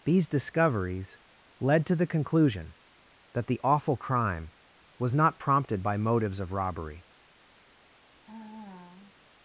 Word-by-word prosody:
These 170 +2 +3
discoveries 110 - 0 0.4
led 150 +4 +3
to 180 - +2
the 175 +1 +1
conclusion 145 - +1 0.6
that 120 -2 -3
the 125 0 -3
awful 145 +1 +2
crime 105 -11 -2 0.5
was 125 0 -1
not 155 +1 +4
prompted 135 - 0
by 105 0 -1
motives 110 -2 0
of 95 -1 -7
robbery. 85 -4 -6
120 Hz, 110 wpm, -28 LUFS, 95-150 Hz, 0.6 s, not